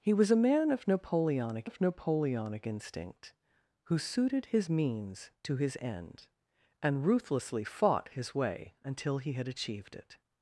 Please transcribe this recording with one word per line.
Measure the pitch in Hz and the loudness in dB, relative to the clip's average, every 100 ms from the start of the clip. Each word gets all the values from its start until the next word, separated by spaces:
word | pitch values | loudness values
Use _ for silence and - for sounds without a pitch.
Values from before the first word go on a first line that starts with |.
He | 208 | 4
was | 208 208 | 4 6
a | 226 | 6
man | 247 294 311 | 6 4 4
of | 262 - | 0 2
Napoleonic | 190 - 170 160 139 117 110 | 0 2 0 2 2 0 -4
of | 220 - | -8 0
Napoleonic | 185 175 - 156 143 120 110 107 110 | 0 0 0 2 2 0 -2 -6 -6
instinct, | 104 - - 87 - - _ _ _ _ _ | -6 -8 -10 -10 -14 -20 _ _ _ _ _
who | - 165 | -2 -2
suited | - - 254 269 - | 0 0 2 0 2
his | 220 170 | 0 2
means | 160 147 110 101 95 - _ | 2 2 0 -6 -12 -16 _
to | - 131 | -4 -2
his | 139 - | -2 -2
end, | 123 92 85 - - _ _ _ _ _ | -6 -8 -10 -16 -20 _ _ _ _ _
and | 151 139 156 | 0 2 2
ruthlessly | 240 - 131 - 120 | 2 2 -2 -2 -6
fought | 107 - 208 127 - | -6 0 2 2 -2
his | - 120 | -10 -6
way | 139 123 85 - _ | -2 -2 -4 -12 _
until | 135 135 151 135 | -10 -6 -4 -2
he | 143 | -4
had | 127 127 | -4 -6
achieved | 123 - 104 - | -6 -8 -8 -12
it. | - - - _ _ | -18 -18 -20 _ _